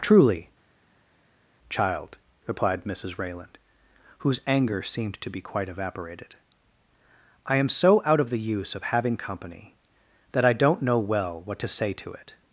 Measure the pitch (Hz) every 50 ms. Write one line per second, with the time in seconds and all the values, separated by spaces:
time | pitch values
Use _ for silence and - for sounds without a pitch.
0 | - - 214 202 147 117 95 82 85 - _ _ _ _ _ _ _ _ _ _
1 | _ _ _ _ _ _ _ _ _ _ _ _ _ - - - 104 95 87 76
2 | 80 - - _ _ _ _ _ _ - 107 - 113 98 92 90 - 101 90 -
3 | - 95 87 - 95 90 87 87 90 - - - _ _ _ _ _ _ _ _
4 | _ - - _ - 143 131 131 _ 139 135 139 131 113 107 95 92 - - 123
5 | 113 104 101 - - 104 95 98 - - - 104 98 92 85 95 95 92 - 92
6 | 85 82 85 90 - _ - _ _ _ _ _ _ _ _ _ _ _ _ _
7 | _ _ _ _ _ _ _ _ _ - 135 135 139 131 - - - 185 202 208
8 | - 151 156 147 139 117 123 113 110 110 107 101 92 - - 98 - - - 120
9 | 117 123 117 - - - 95 85 - 87 85 90 104 - _ _ _ _ _ _
10 | _ _ _ _ _ _ - 135 120 123 120 107 139 143 170 - 139 127 120 117
11 | 104 101 107 104 95 87 85 82 87 101 98 - - 104 - - 113 104 95 -
12 | - 90 90 - - - - _ _ _